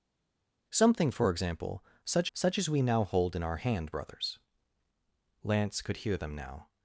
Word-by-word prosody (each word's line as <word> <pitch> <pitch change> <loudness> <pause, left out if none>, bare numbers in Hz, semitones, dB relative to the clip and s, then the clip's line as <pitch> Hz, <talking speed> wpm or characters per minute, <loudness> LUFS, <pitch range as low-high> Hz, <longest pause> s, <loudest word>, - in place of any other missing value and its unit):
"Something, 220 - +6
for 95 - +3
example, 85 -2 -5 0.2
such 175 0 +2
such 180 +2 +1
as 190 -6 +1
we 145 -2 +2
now 115 -4 +3
hold 90 -1 +1
in 90 - -3
our 80 0 -3
hand, 85 -7 -2
brothers!" - - -5 1.0
Lance 105 -1 0
could - - -5
hear - - -2
them 75 -1 -8
now. 70 -1 -12
100 Hz, 160 wpm, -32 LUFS, -, 1.0 s, Something